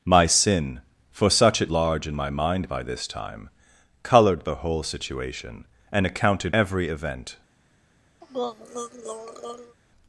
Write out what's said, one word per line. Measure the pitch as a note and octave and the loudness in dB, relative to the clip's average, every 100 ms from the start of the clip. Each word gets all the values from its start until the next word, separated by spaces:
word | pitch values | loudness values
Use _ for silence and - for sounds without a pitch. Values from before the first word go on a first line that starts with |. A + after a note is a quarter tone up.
My | - F2+ | 8 6
sin | E2+ - G#2+ F#2 C#2 B1+ _ _ _ | 6 4 2 2 -2 -8 _ _ _
(for | - G2+ | 0 2
such | - A2+ - | 6 4 4
it | E2 | 0
large | E2 E2 D#2 D#2 | 0 0 -2 -4
in | |
my | D2 C#2+ | -6 -4
mind | C#2+ D#2+ F#2 - | -2 -2 -2 -4
by | B1+ | -8
this | B1 A#1+ - | -8 -8 -10
time) | G#1+ G1+ G#1+ G#1 _ _ _ _ _ | -10 -12 -14 -18 _ _ _ _ _
coloured | - B2 G#2 E2 | 6 6 8 2
the | D#2+ D2 | -4 -4
whole | E2+ D#2+ | -4 -4
situation | D2+ C#2+ - C2 C2 - A#1+ A1 - _ _ | -4 -8 -8 -8 -8 -10 -14 -18 -20 _ _
and | G#2 | -2
accounted | F#2 - G#2 F#2+ A2 | -2 0 0 0 0
every | A2 F#2+ F#2+ E2+ | 0 0 -2 -4
event. | D#2 D#2 C2 A#1+ - _ _ _ _ _ _ _ _ - C4 A#3+ A3 A3+ A#3+ A#3+ B3 A3 A3 A3+ - A#3+ B3 A#3+ _ _ _ | -4 -8 -8 -14 -20 _ _ _ _ _ _ _ _ -14 -8 -8 -10 -16 -14 -14 -14 -14 -14 -14 -14 -14 -16 -20 _ _ _